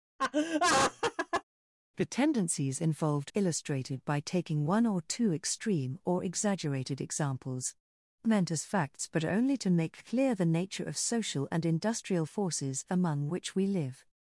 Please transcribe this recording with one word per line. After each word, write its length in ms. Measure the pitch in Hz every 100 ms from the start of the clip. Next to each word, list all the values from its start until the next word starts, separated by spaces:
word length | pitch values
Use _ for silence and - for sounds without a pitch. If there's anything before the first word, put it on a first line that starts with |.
| _ _ 262 294 320 311 349 269 269 - 466 - 330 339 _ _ _ _ _ -
The 80 |
tendencies 760 | 180 - 294 254 170 - 135 135
involved 520 | 160 156 156 147 143
illustrated 680 | 214 190 151 - 139 127 131 -
by 160 | 147
taking 440 | - 180 - 151 147
one 200 | 208 233
or 160 | 185
two 320 | - - 226
extreme 680 | 151 - - 226 175 127 135 -
or 180 | 180
exaggerated 800 | 190 - 208 196 151 135 127 135
examples, 720 | - - 143 131 135 127 - - _ _ _ _ 226
meant 240 | 214 170
as 140 | 160
facts 420 | - 202 143 - -
but 160 | 165
only 360 | 160 185 262 277
to 120 | 190
make 360 | 175 160 - -
clear 280 | 233 269
the 120 | 214 170
nature 380 | 165 190 -
of 120 | 156 151
social 520 | - 233 208 143 139
and 140 | 170 165
industrial 580 | 160 214 233 - 180
forces 640 | 156 - 190 - 139 135 -
among 380 | 180 180 143 147
which 280 | 180 - 190
we 100 | 196
live. 400 | 196 135 127 _ _